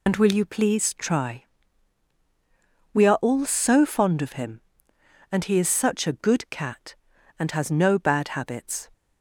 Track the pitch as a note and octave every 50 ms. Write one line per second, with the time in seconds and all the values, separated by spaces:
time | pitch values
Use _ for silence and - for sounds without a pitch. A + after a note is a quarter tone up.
0 | _ G3 G3 G3+ G#3+ G#3 G3 G#3 G#3 _ - - G#3+ G#3 G#3 A3 - - - -
1 | - - F3 D3 C3 A#2+ A#2 B2 _ _ _ _ _ _ _ _ _ _ _ _
2 | _ _ _ _ _ _ _ _ _ _ _ _ _ _ _ _ _ _ _ G#3+
3 | G#3 G3+ G#3 - - A#3 C4 C4+ C#4+ - - - - - B3 C#4+ D4+ - - -
4 | G#3 F#3+ E3 D3 C#3+ C3 - - B2 A2 A2 - _ _ _ _ _ _ _ _
5 | _ _ _ _ - _ - F#3+ F3 - G3+ F#3 F3+ - - - - B3+ - -
6 | - E3 C#3 _ - G#3 A#3+ B3+ - _ - - D#3 B2+ A#2 _ _ - - _
7 | _ _ _ _ _ _ _ _ D#3 D#3 - D#3 D3 - D#3 D3+ F3+ G3 G3 G3
8 | _ D3 C#3+ D3 D3 - - C#3 B2+ - B2 A#2 _ - - - - _ _ _
9 | _ _ _ _